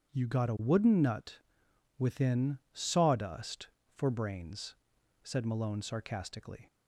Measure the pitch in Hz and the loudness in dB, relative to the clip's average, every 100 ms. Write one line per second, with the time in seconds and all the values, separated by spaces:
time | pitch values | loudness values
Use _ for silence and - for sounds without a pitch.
0 | _ 131 120 127 120 110 113 185 233 202 | _ -4 0 0 0 0 4 6 6 6
1 | 139 107 - - _ _ _ _ _ - | 4 0 -8 -20 _ _ _ _ _ -2
2 | 127 - 131 123 135 139 _ - - 175 | -2 2 2 2 0 -4 _ -10 -2 4
3 | 165 120 101 82 - - - _ _ - | 4 4 -2 -8 -10 -12 -16 _ _ -4
4 | 139 117 107 95 82 98 - - _ _ | -2 0 -4 -6 -10 -10 -12 -16 _ _
5 | _ _ - 135 113 110 110 104 - 113 | _ _ -6 -4 -2 -2 -2 -4 -6 -8
6 | - 107 92 110 - 98 - _ | -6 -8 -8 -12 -14 -16 -18 _